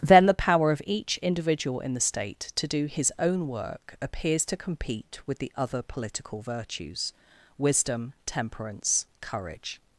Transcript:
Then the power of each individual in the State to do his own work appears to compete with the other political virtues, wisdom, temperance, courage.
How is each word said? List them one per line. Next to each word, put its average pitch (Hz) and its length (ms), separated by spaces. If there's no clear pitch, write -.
Then 185 240
the 196 80
power 165 380
of 147 140
each - 360
individual 160 580
in 131 140
the 123 60
State - 560
to - 120
do 147 200
his 143 320
own 175 280
work - 540
appears 160 440
to 190 120
compete - 720
with 139 140
the 127 180
other 127 240
political - 600
virtues, 110 720
wisdom, 135 560
temperance, - 800
courage. - 640